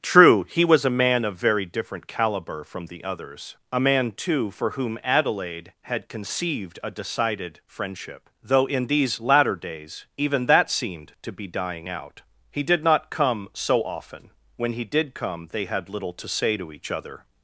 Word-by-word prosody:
True, 180 Hz, -1 st, +9 dB
he 170 Hz, 0 st, +3 dB
was 160 Hz, -3 st, +6 dB
a 135 Hz, -, +3 dB
man 125 Hz, -1 st, +3 dB
of 105 Hz, -4 st, -3 dB
very 100 Hz, +2 st, +2 dB
different 85 Hz, -, -7 dB
caliber 100 Hz, -8 st, -2 dB
from 85 Hz, +3 st, -10 dB
the 85 Hz, 0 st, -14 dB
others; 95 Hz, -3 st, -9 dB, 0.2 s
a 125 Hz, -, 0 dB
man, 130 Hz, -3 st, +3 dB
too, 145 Hz, -, -1 dB
for 95 Hz, -, -3 dB
whom 120 Hz, -4 st, -4 dB
Adelaide 90 Hz, -, 0 dB
had -, -, -5 dB
conceived 105 Hz, -, -4 dB
a -, -, -4 dB
decided 105 Hz, -8 st, -4 dB
friendship, 95 Hz, -1 st, -9 dB, 0.2 s
though 135 Hz, 0 st, +4 dB
in 130 Hz, -2 st, -2 dB
these 135 Hz, -5 st, +1 dB
latter 140 Hz, 0 st, +5 dB
days 80 Hz, -3 st, -11 dB
even 140 Hz, -3 st, 0 dB
that -, -, +6 dB
seemed 85 Hz, -, -3 dB
to -, -, -8 dB
be 100 Hz, -, -10 dB
dying 90 Hz, -1 st, -6 dB
out. 90 Hz, -2 st, -9 dB, 0.3 s
He 145 Hz, -, -3 dB
did 175 Hz, +2 st, +3 dB
not 155 Hz, -1 st, +3 dB
come 120 Hz, -10 st, 0 dB
so -, -, +1 dB
often; -, -, -11 dB, 0.2 s
when 120 Hz, 0 st, -2 dB
he 120 Hz, 0 st, -5 dB
did 150 Hz, +3 st, 0 dB
come 85 Hz, -1 st, -6 dB
they 105 Hz, -3 st, -3 dB
had 95 Hz, +2 st, -4 dB
little 100 Hz, -3 st, -6 dB
to -, -, -10 dB
say 110 Hz, -, +1 dB
to 90 Hz, -6 st, -9 dB
each 75 Hz, -, -11 dB
other. -, -, -7 dB
110 Hz, 180 wpm, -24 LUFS, 90-135 Hz, 0.3 s, True